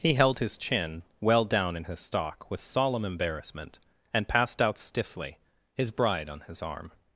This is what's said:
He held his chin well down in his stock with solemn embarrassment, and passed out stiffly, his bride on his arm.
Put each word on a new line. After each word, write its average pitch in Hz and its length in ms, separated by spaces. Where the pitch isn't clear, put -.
He 160 140
held 135 240
his 113 180
chin 85 460
well 113 260
down 95 300
in 82 80
his 87 160
stock - 500
with 95 100
solemn 127 460
embarrassment, 85 720
and 107 160
passed 120 320
out 110 200
stiffly, - 580
his 120 160
bride 95 360
on 73 120
his - 240
arm. 82 280